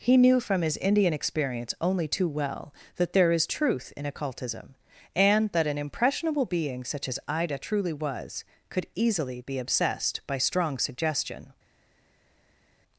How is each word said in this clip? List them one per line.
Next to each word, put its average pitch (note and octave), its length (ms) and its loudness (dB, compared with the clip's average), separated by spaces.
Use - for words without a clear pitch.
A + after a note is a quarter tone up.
He B3+ 140 6
knew B3+ 220 8
from F#3 240 0
his D#3 140 0
Indian G3+ 360 4
experience B2+ 680 -4
only F3+ 280 0
too F3+ 200 0
well D3 460 -4
that F3+ 180 0
there F3+ 180 6
is E3 140 2
truth - 500 0
in D3 120 -6
occultism, C3 680 -6
and G#3 360 4
that D#3+ 160 2
an D3 100 0
impressionable C4 680 0
being D3 380 -2
such - 240 -6
as B2+ 200 -4
Ida D#3+ 320 -2
truly F#3+ 340 -2
was C#3 500 -6
could - 240 -2
easily E3 460 0
be C3+ 180 -4
obsessed - 680 -2
by C3+ 140 -4
strong D3+ 400 -2
suggestion. - 760 -4